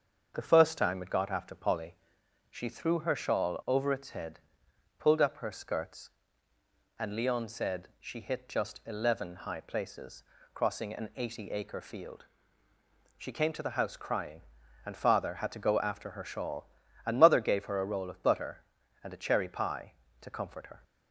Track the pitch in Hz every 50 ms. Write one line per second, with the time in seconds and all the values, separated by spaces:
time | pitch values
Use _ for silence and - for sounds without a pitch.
0 | _ _ _ _ _ _ - - - - 170 160 160 160 - - 107 90 92 92
1 | 92 - - 95 95 98 98 90 - - 95 - - 104 92 82 82 82 - _
2 | _ _ _ _ _ _ _ _ _ _ - - 120 117 - - - 165 170 165
3 | - 165 147 - - - 113 98 90 87 87 - - - 131 135 135 143 139 135
4 | - - - 95 82 82 - - _ _ _ _ _ _ _ _ _ _ _ _
5 | - 151 156 151 147 135 - - 123 107 - - - - 104 80 82 - - -
6 | - - _ _ _ _ _ _ _ _ _ _ _ _ _ _ _ _ _ -
7 | 113 104 104 110 120 127 123 120 117 104 - - 110 98 92 90 90 - _ _
8 | - - - 120 107 - 131 123 - - - 120 104 - - - _ 120 107 104
9 | 113 120 113 101 101 90 90 - - 101 90 82 - - - 110 98 - - -
10 | 67 - - - _ _ _ - - _ _ - 120 107 - - 113 104 104 -
11 | 113 104 - 135 123 113 - - 101 - - 104 101 - - 92 - - - 98
12 | 90 78 - - - _ _ _ _ _ _ _ _ _ _ _ _ _ _ _
13 | _ _ _ _ - 131 117 - 151 160 156 - 139 131 117 131 113 101 - -
14 | - - 123 101 87 76 78 82 - - - - - - - - - 101 101 -
15 | - 123 113 101 90 87 90 - 107 104 - 107 - 107 107 104 - 104 101 -
16 | - 101 - 101 95 - - 107 92 82 73 73 - - _ _ _ _ _ -
17 | - 113 117 127 156 170 156 127 107 117 104 101 - - 101 98 95 101 104 98
18 | 92 92 90 - _ 131 104 - 80 71 - - _ _ _ _ _ _ _ _
19 | - 95 85 - - - 127 107 95 90 - - 110 90 73 64 - - _ _
20 | _ _ _ _ - - - - 101 90 - 80 - - - - - _ _ _
21 | _ _